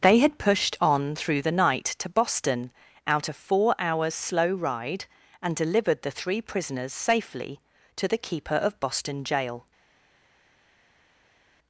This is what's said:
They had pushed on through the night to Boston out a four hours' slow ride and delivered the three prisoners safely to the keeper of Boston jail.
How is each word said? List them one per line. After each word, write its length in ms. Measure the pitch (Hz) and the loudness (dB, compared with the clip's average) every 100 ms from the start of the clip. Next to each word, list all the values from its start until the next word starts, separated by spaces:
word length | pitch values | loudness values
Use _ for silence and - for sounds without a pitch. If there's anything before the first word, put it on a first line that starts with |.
They 160 | 185 226 | 8 8
had 220 | 294 - | 6 2
pushed 360 | 208 196 - - | 2 2 0 2
on 340 | 170 143 143 | 2 2 0
through 280 | 151 - 147 | -4 -2 0
the 80 | 160 | 0
night 340 | 170 170 131 - - | 2 2 2 -4 -8
to 100 | 170 | -2
Boston 640 | 214 240 - 147 123 123 _ - - | 0 0 0 0 -2 -4 _ -20 -10
out 240 | - 151 151 | -2 0 -2
a 60 | |
four 420 | - - 196 220 - | -10 0 2 2 0
hours' 360 | 175 160 160 | -2 0 -2
slow 400 | - - 175 170 | -4 -2 0 0
ride 500 | 190 160 117 123 196 - _ _ - | 0 -4 -4 -6 -8 -10 _ _ -8
and 120 | 180 | -6
delivered 500 | 156 160 208 196 151 | -2 0 0 0 -2
the 80 | 139 | -4
three 280 | - 180 208 | -8 -6 -6
prisoners 540 | - 202 160 131 131 | -4 -6 -4 -6 -8
safely 680 | - - 233 - 127 - 143 _ _ _ - | -6 0 0 0 -10 -10 -12 _ _ _ -6
to 100 | 190 | -2
the 100 | 226 | -2
keeper 380 | - 156 - 151 | -4 -8 -2 0
of 240 | 208 - | 0 -2
Boston 460 | 131 - - 143 131 | -4 -4 -6 -6 -2
jail. 400 | 143 127 120 _ _ _ _ _ _ _ _ _ _ _ _ _ _ _ _ _ _ _ _ | -2 -2 -8 _ _ _ _ _ _ _ _ _ _ _ _ _ _ _ _ _ _ _ _